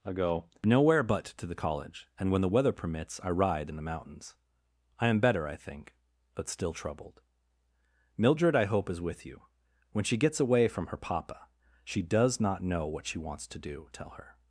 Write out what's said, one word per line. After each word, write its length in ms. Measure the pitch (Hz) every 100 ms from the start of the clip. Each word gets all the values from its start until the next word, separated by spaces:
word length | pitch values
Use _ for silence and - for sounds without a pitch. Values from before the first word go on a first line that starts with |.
I 100 | 101
go 340 | 92 87 85 - _
nowhere 400 | 104 120 151 160
but 220 | 113 101 - -
to 80 |
the 160 | 87 85
college, 460 | 85 73 73 - - -
and 140 | 95
when 100 | 95
the 80 | 92
weather 220 | 110 135
permits 500 | - 87 80 80 -
I 60 | 92
ride 400 | 87 95 78 76
in 60 |
the 80 | 78
mountains. 520 | 78 80 - 73 - _ _ _ _ _ _ -
I 80 | 117
am 120 | 107
better, 280 | 123 90 76
I 80 |
think, 380 | 73 - 71 - _ _ _ _
but 160 | - -
still 240 | - 90
troubled. 480 | - 80 73 87 _ _ _ _ _ _ _ _ _ _ -
Mildred, 380 | 117 156 170
I 100 | 139
hope, 240 | 98 107 92
is 100 | 85
with 280 | 87 76 -
you. 140 | 64 _ _ _ _ _
When 120 | 107
she 140 | 104 117
gets 220 | 151 151
away 280 | 127 123 113
from 200 | - 80
her 100 | 85
papa, 520 | - 85 - - - _ _ _
she 180 | - 101
does 380 | 85 107 123 123
not 240 | 107 90
know 240 | 92 87 76
what 180 | 78
she 140 | - 87
wants 260 | 78 76 -
to 120 | 80
do, 300 | 73 73 78
tell 180 | - 78
her. 260 | - - - _